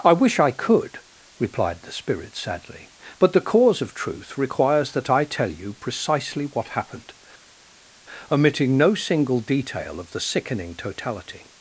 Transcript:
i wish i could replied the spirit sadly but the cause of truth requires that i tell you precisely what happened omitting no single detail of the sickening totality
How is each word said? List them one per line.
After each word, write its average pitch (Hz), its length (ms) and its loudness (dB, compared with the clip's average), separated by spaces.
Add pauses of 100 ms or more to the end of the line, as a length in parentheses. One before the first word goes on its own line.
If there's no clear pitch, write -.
i 170 100 8
wish 220 260 4
i 147 100 6
could - 520 0 (360)
replied 90 460 -4
the - 80 -16
spirit - 440 -8
sadly - 560 -12 (280)
but 185 140 6
the - 140 2
cause 226 360 4
of 104 100 -8
truth - 420 -8
requires 139 580 0
that 135 180 -2
i 143 140 4
tell 123 260 -2
you 92 220 -10
precisely 143 720 -4
what 135 220 -6
happened - 440 -8 (1160)
omitting 143 480 4
no 170 160 6
single 143 460 0
detail 90 600 -4
of 87 120 -14
the - 80 -6
sickening 90 560 -6
totality - 760 -10 (100)